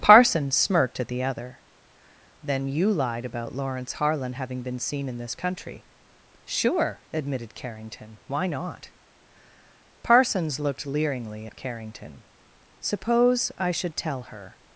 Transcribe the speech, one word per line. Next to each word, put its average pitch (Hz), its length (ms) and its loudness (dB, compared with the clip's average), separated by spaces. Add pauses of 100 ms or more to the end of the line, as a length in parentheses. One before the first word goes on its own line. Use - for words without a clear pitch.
Parsons 175 560 8
smirked 160 420 2
at 120 80 -2
the 123 160 -2
other. 127 360 -6 (840)
"Then 139 240 -2
you 160 240 2
lied 123 320 0
about 120 300 -4
Lawrence 131 400 -4
Harlan 147 400 0
having 127 320 -6
been 123 160 -4
seen 139 300 -4
in 120 80 -6
this 120 180 -8
country?" - 500 -6 (600)
"Sure," 233 580 0 (100)
admitted 135 400 -4
Carrington. 110 720 -12
"Why 151 200 -2
not?" 151 440 -6 (1080)
Parsons 185 580 4
looked 143 280 -4
leeringly 127 580 -4
at 107 100 -14
Carrington. 110 680 -10 (560)
"Suppose 240 800 2
I 180 140 0
should 170 260 -4
tell 135 260 -4
her?" 101 360 -14 (160)